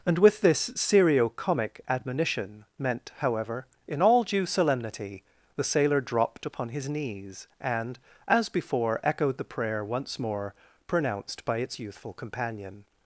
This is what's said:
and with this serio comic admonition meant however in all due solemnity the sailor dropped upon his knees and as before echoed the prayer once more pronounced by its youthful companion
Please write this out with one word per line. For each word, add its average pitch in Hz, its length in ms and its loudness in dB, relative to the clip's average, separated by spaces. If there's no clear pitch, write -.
and 170 120 2
with 208 240 8
this - 340 4
serio 156 540 4
comic 120 580 -2
admonition 123 760 -4
meant 123 380 -4
however 113 500 -2
in 147 140 -4
all 233 220 6
due 196 220 0
solemnity 117 800 -2
the 143 60 -2
sailor 143 380 2
dropped 117 440 0
upon 131 240 -6
his 135 200 -8
knees 104 580 -8
and 120 400 -4
as 226 220 4
before 117 540 0
echoed 143 340 0
the 139 60 -6
prayer 110 420 -4
once 120 320 -6
more 104 380 -4
pronounced 127 580 -2
by 117 120 0
its 123 220 -4
youthful 104 340 -10
companion 104 680 -8